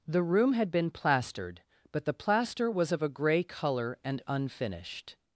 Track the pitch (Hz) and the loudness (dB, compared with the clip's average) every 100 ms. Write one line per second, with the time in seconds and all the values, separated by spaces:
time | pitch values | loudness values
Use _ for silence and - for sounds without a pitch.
0 | - 175 170 190 254 240 202 175 165 - | 0 0 4 4 4 4 2 0 0 0
1 | 160 135 120 - 90 87 _ _ _ 151 | 2 2 0 -8 -10 -12 _ _ _ -4
2 | 151 143 - 214 240 - 233 185 160 165 | -4 -2 2 2 2 -2 -2 0 0 0
3 | 151 131 151 165 175 - 151 127 117 - | -2 0 2 2 0 -4 -2 0 -2 -4
4 | 139 135 - 139 135 - 113 85 85 - | -6 -6 -4 -2 -2 -4 -6 -6 -10 -14
5 | - - _ | -16 -20 _